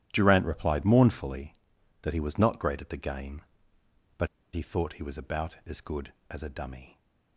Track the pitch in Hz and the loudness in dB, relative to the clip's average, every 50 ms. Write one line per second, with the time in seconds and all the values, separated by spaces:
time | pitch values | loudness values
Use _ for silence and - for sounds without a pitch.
0 | _ _ - 110 101 98 98 92 - 82 80 - - 82 76 73 71 101 117 123 | _ _ 0 4 6 8 6 6 4 0 -6 -2 0 0 0 2 4 6 6 8
1 | 127 113 - - - 67 65 69 71 73 _ _ _ _ _ _ _ _ _ _ | 8 6 4 2 -8 -8 -8 -8 -10 -14 _ _ _ _ _ _ _ _ _ _
2 | - 73 76 82 76 73 - - 104 117 - - - 78 71 69 71 _ 76 71 | -6 -4 -2 -2 -4 -2 2 2 2 2 2 0 -4 -4 -4 -4 -8 _ -10 -8
3 | - - 67 69 67 69 71 73 - _ _ _ _ _ _ _ _ _ _ _ | -6 -8 -8 -6 -10 -10 -12 -14 -16 _ _ _ _ _ _ _ _ _ _ _
4 | _ _ _ _ 87 - _ _ _ _ - 87 78 - - 92 85 80 - - | _ _ _ _ -4 -4 _ _ _ _ -8 -8 -6 -4 -2 -2 -2 -2 -6 -10
5 | 78 71 69 73 69 - 78 78 80 82 - - _ 90 80 - _ - 78 71 | -10 -10 -10 -10 -8 -6 -4 -4 -4 -6 -8 -16 _ -12 -12 -10 _ -6 -6 -6
6 | 69 - _ _ _ _ - 73 73 73 69 - 71 65 65 64 65 - _ _ | -8 -10 _ _ _ _ -12 -10 -10 -10 -10 -10 -10 -10 -12 -16 -18 -20 _ _
7 | _ _ _ _ _ _ _ | _ _ _ _ _ _ _